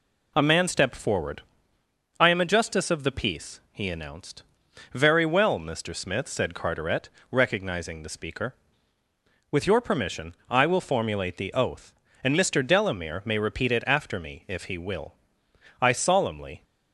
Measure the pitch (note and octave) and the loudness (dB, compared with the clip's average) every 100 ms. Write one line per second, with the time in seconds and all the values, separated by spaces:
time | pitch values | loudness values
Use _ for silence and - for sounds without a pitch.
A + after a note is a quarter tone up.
0 | _ _ _ D3+ D3 E3 F3+ - C3 - | _ _ _ 2 4 4 2 2 2 0
1 | - G2 C#2+ D2 - _ _ _ _ _ | -2 0 -2 -8 -14 _ _ _ _ _
2 | _ _ E3 F3 F3 G#3 - G3+ - E3 | _ _ 4 4 4 2 2 -2 0 0
3 | C3+ - A2 D2 - - _ - G2 E2 | 0 0 -4 -4 -12 -18 _ -6 -4 -4
4 | D2+ D#2 - - _ _ _ - - B2 | -8 -12 -16 -18 _ _ _ -20 -14 2
5 | D3+ E3 D#3+ F3 G#3+ A2 D#2+ - - G2+ | 4 4 2 2 2 0 -4 -8 -8 -8
6 | G2 G2+ - - F2 - F2+ E2 D#2+ G#2+ | -4 -4 -4 -4 -4 -2 -4 -2 -2 -4
7 | - _ _ B2 B2 G#2+ F#2+ F2+ E2+ D#2+ | -4 _ _ 2 2 0 -4 -6 -6 -10
8 | D#2 - E2 - A#2 _ _ _ _ _ | -12 -10 -12 -6 -8 _ _ _ _ _
9 | _ _ _ _ _ D3 F3 A3+ - F3+ | _ _ _ _ _ 0 4 2 2 -2
10 | F2 - D#2 - _ B2 D3+ F#3 - B2+ | -2 -4 -12 -16 _ 2 4 2 0 0
11 | A2+ G#2 F2+ - F#2+ C3 A2 D2 - _ | 0 0 -2 -4 -4 0 -2 -4 -18 _
12 | _ _ C3 D#3 F#3 D#3 B2+ F#3 G#3+ G#2 | _ _ 0 2 2 0 2 2 2 -2
13 | D#2+ E2+ A2 G#2+ G#2+ - B2 A#2 - C#3+ | -6 -6 -2 0 0 0 0 2 2 0
14 | - G2 D#2 C#2+ - F2+ - F2+ F2+ F2 | 0 -8 -8 -14 -8 -8 -6 -8 -6 -6
15 | C#2+ _ _ _ _ _ - _ B2 B2 | -8 _ _ _ _ _ -20 _ 2 2
16 | - F#3+ B2+ D2 C#2 D2+ _ _ _ | 2 2 2 -4 -12 -14 _ _ _